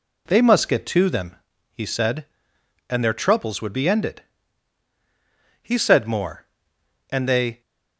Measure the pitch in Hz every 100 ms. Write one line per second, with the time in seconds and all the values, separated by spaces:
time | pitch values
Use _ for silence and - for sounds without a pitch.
0 | _ _ - 202 247 208 - 120 - 175
1 | 190 120 87 - _ _ _ - 107 -
2 | 113 143 - _ _ _ _ _ _ 123
3 | 117 - - 220 113 104 107 117 147 214
4 | 139 - _ _ _ _ _ _ _ _
5 | _ _ _ _ _ _ - 233 - 160
6 | 110 110 90 78 _ _ _ _ _ _
7 | _ 135 131 127 123 117 _ _ _